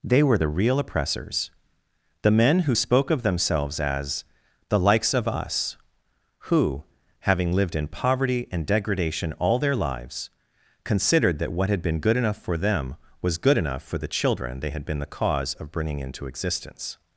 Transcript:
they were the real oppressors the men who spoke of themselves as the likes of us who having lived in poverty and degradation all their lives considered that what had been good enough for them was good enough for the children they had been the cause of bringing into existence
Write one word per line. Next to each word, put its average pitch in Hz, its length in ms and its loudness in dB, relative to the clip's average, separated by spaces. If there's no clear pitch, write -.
they 123 200 4
were 127 160 4
the 78 100 2
real 110 320 2
oppressors - 720 -4
the 107 100 6
men 123 280 4
who 147 160 2
spoke 135 380 2
of 135 100 0
themselves 82 580 0
as 69 440 -4
the 104 100 2
likes 104 340 2
of 117 140 0
us - 480 -4
who 85 340 2
having 90 300 2
lived 92 220 2
in 76 140 -2
poverty 127 640 -2
and 82 140 -2
degradation 92 680 0
all 98 240 0
their 139 180 0
lives 64 540 -6
considered 104 560 2
that 78 120 -2
what 92 180 0
had 98 120 0
been 80 180 0
good 113 180 2
enough 110 200 -2
for 87 200 -4
them 80 380 -2
was 85 140 0
good 135 200 4
enough 73 240 -2
for - 160 -6
the - 100 -4
children 65 520 -2
they 73 100 -2
had 71 160 -6
been 76 140 -2
the 71 80 -4
cause 73 480 -2
of 76 160 -12
bringing 78 260 -2
into 67 300 -8
existence - 720 -8